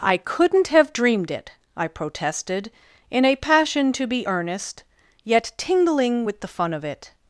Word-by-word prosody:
"I 190 Hz, -1 st, +3 dB
couldn't 355 Hz, -, +2 dB
have 305 Hz, -1 st, +5 dB
dreamed 230 Hz, -8 st, +1 dB
it," -, -, -8 dB, 0.2 s
I 170 Hz, -2 st, -3 dB
protested, 165 Hz, +7 st, -6 dB, 0.4 s
in 255 Hz, +2 st, +3 dB
a 265 Hz, +1 st, +5 dB
passion 300 Hz, -2 st, +3 dB
to 260 Hz, 0 st, -3 dB
be 245 Hz, -3 st, -3 dB
earnest, 180 Hz, 0 st, -5 dB, 0.4 s
yet 230 Hz, 0 st, +1 dB
tingling 285 Hz, -10 st, +1 dB
with 205 Hz, 0 st, -6 dB
the 190 Hz, -, -10 dB
fun 170 Hz, -3 st, -3 dB
of 155 Hz, -1 st, -7 dB
it. 145 Hz, -2 st, -10 dB
235 Hz, 165 wpm, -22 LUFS, 180-285 Hz, 0.4 s, have